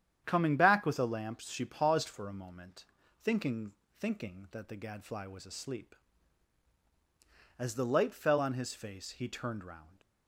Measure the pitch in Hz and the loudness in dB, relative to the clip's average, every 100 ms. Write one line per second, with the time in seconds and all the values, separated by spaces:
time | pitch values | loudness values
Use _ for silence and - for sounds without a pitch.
0 | _ _ - 175 160 143 180 202 156 139 | _ _ 0 2 4 8 8 8 2 0
1 | 120 113 110 120 - - 123 - 151 160 | 0 0 -4 -8 -10 -6 -6 2 4 4
2 | - - 101 98 92 90 90 - - _ | 0 -8 -8 -8 -12 -14 -18 -20 -20 _
3 | _ _ - 226 139 113 107 _ _ _ | _ _ 0 2 0 -2 -6 _ _ _
4 | 214 214 107 90 98 110 101 107 110 104 | -4 -4 -8 -10 -12 -12 -12 -10 -8 -10
5 | - 107 98 95 95 - - 120 - - | -8 -8 -8 -12 -12 -10 -8 -8 -10 -20
6 | _ _ _ _ _ _ _ _ _ _ | _ _ _ _ _ _ _ _ _ _
7 | _ _ _ - - - 123 113 120 143 | _ _ _ -20 -20 -6 -4 -2 4 4
8 | 135 - 156 147 135 127 120 - 107 95 | 4 2 4 4 4 -2 -6 -8 -12 -12
9 | - - 123 - 123 110 92 82 78 95 | -14 -6 -6 -4 -6 -6 -8 -14 -16 -20
10 | _ _ | _ _